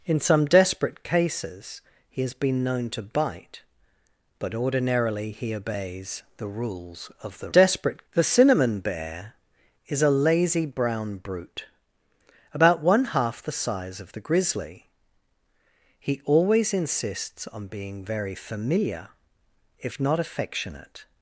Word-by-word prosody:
In 160 -4 +1
some 150 0 +4
desperate 185 +4 +4
cases 170 -2 -2 0.3
he - - -5
has 130 -1 -3
been 130 -1 -1
known 125 -2 -2
to 115 -2 -6
bite, 145 +9 -4 0.8
but - - -5
ordinarily 120 -4 0
he 110 +1 -6
obeys 95 -3 -7
"the 110 - -7
rules 95 -6 -8
of - - -11
the - - -10
desperate." 185 +1 +4
The 170 -1 +4
cinnamon 135 - +5
bear 85 +5 -7 0.5
is 145 +1 -1
a 150 - +6
lazy 165 +4 +3
brown 115 -7 -3
brute, 90 -2 -10 0.9
about 165 +2 +6
one 195 +11 +5
half 115 -2 0
the 155 - -7
size 95 -10 -5
of 95 - -16
the 110 - -11
grizzly. 155 - -1 1.1
He 140 -1 -4
always 200 +9 +4
insists 175 -7 -3
on 105 -2 -11
being 100 -1 -10
very 105 -2 -5
familiar, 125 - -3 0.7
if - - -8
not 145 +4 +1
affectionate. 170 - -6
125 Hz, 125 wpm, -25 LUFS, 105-160 Hz, 1.1 s, a